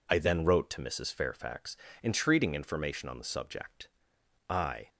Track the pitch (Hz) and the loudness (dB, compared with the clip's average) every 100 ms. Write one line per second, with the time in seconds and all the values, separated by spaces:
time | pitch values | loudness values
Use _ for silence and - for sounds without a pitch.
0 | - 87 82 85 82 90 - - 65 - | 4 4 6 4 6 6 4 -8 -6 -6
1 | - - 65 - 62 60 - - - - | -8 -4 -6 -4 -10 -10 -12 -16 -18 -6
2 | 117 104 - 160 107 73 71 80 73 - | -2 0 4 4 4 -2 -4 -4 -2 -4
3 | 67 64 - - - - - _ - _ | -8 -8 -6 -8 -8 -10 -12 _ -20 _
4 | _ _ _ _ - 92 76 57 53 | _ _ _ _ -4 -2 -2 -6 -12